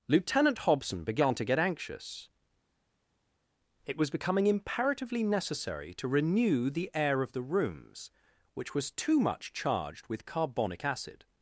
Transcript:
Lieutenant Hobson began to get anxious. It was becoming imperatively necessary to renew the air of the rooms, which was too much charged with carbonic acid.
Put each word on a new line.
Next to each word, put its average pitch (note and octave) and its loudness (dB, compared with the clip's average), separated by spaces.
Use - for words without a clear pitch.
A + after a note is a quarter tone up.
Lieutenant B3 4
Hobson C3+ 2
began B2 2
to A2+ -2
get B2+ 2
anxious. - -4
It C#3 -6
was D#3 2
becoming G3 0
imperatively A#3+ -2
necessary F#2+ -4
to - -6
renew D3 4
the E3 -4
air C#3+ 2
of B2+ -4
the B2+ -4
rooms, G2+ -4
which B2+ -8
was C#3+ -2
too - 2
much D3+ 0
charged E2+ -2
with A2 -6
carbonic A#2+ -2
acid. - -6